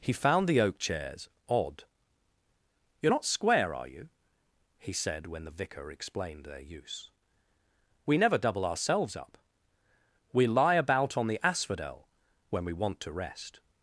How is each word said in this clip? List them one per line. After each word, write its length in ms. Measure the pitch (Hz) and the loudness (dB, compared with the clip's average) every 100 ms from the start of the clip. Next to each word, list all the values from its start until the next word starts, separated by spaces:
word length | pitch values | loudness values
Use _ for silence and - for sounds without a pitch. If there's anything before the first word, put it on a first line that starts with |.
He 120 | - | -2
found 360 | 123 143 175 185 | 0 2 2 4
the 100 | 139 | 4
oak 200 | 104 - | 4 0
chairs 500 | - 82 69 78 - _ - | -4 -4 -6 -12 -18 _ -4
odd 360 | 120 73 71 - _ _ _ _ _ _ _ _ _ _ _ | -2 -2 -8 -20 _ _ _ _ _ _ _ _ _ _ _
"You're 100 | 151 | 2
not 160 | 277 | 2
square, 500 | - - 208 220 92 | 0 0 2 4 2
are 120 | 67 65 | -4 -8
you?" 220 | 67 156 _ _ _ _ _ _ _ | -12 -16 _ _ _ _ _ _ _
he 140 | - | -8
said, 340 | 95 - 78 82 | -4 -4 -4 -8
when 160 | 80 | -10
the 80 | 80 | -10
Vicar 400 | 78 95 - 71 | -8 -8 -8 -12
explained 540 | 73 - 104 90 76 | -12 -8 -6 -6 -8
their 160 | 71 69 | -14 -14
use. 500 | 71 80 - - - _ _ _ _ _ _ _ _ _ - | -14 -16 -12 -14 -14 _ _ _ _ _ _ _ _ _ 0
"We 100 | 151 | 4
never 220 | 220 139 | 4 4
double 260 | 117 101 | 0 0
ourselves 520 | 92 85 - 190 135 80 | -2 -2 0 0 0 -8
up. 200 | - - _ _ _ _ _ _ _ _ _ | -14 -20 _ _ _ _ _ _ _ _ _
We 140 | 123 123 | 4 6
lie 280 | 120 160 | 6 6
about 420 | 175 143 131 135 - | 4 4 2 2 0
on 100 | 113 | 0
the 140 | 110 | 2
asphodel 640 | 175 175 - 92 73 65 _ _ _ _ _ | 0 0 -4 -6 -6 -12 _ _ _ _ _
when 140 | 95 | -4
we 80 | 87 | -2
want 280 | 85 104 95 | -2 -2 -4
to 100 | 82 | -8
rest." 480 | 85 87 - - - _ _ | -8 -8 -10 -16 -18 _ _